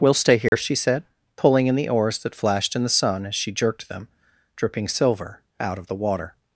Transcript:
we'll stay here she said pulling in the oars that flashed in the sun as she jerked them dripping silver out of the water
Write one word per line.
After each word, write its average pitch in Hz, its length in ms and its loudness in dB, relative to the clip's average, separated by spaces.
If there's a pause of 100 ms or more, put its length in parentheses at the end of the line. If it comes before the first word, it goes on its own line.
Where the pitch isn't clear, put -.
we'll 139 140 6
stay 123 220 4
here 107 200 2
she - 160 -4
said 127 300 -2 (320)
pulling 131 320 4
in 127 80 2
the 143 120 -2
oars 110 300 0
that - 160 -8
flashed 101 420 -2
in 123 60 -2
the 120 80 -2
sun 98 340 0
as 98 120 -8
she - 160 -6
jerked 110 360 -4
them 95 200 -12 (480)
dripping 107 320 -4
silver 101 560 -2 (160)
out 95 180 -4
of 90 80 -12
the 95 100 -6
water 98 380 -4 (220)